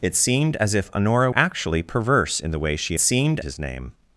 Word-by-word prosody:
It 90 0 -2
seemed 130 - +3
as 110 -1 0
if 100 -2 -1
Honora 120 +5 +2
actually 85 - 0
perverse 110 +7 0
in 80 - -7
the 80 -1 -5
way 75 -1 -2
she 85 +1 -4
seemed 130 - +3
his - - -11
name. 65 -4 -10
100 Hz, 200 wpm, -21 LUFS, 80-125 Hz, -, seemed